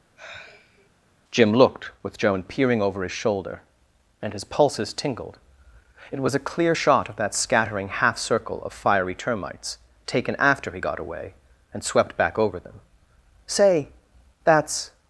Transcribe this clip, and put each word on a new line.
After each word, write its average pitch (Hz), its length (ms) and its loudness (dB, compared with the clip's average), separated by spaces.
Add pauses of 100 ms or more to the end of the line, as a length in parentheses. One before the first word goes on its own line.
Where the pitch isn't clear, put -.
(1300)
Jim 107 220 6
looked, - 380 4 (120)
with - 160 -10
Joan 98 260 0
peering 123 400 0
over 98 200 -2
his 92 100 -6
shoulder, 98 500 -4 (600)
and 104 100 -6
his 104 120 -10
pulses 123 480 0
tingled. 107 460 -8 (760)
It 139 80 -8
was 131 140 0
a - 160 -4
clear 170 240 0
shot 131 360 2
of 110 80 -14
that 104 180 -4
scattering 104 540 0
half - 300 0
circle - 460 -4
of - 80 -10
fiery 95 420 2
termites, - 640 -8 (280)
taken 120 320 -2
after 131 340 2
he 92 80 -10
got 85 200 -4
away 82 360 -10 (380)
and 104 120 -8
swept - 320 0
back 90 220 0
over 101 200 0
them. - 220 -16 (680)
"Say, 185 460 4 (520)
that's - 480 2 (160)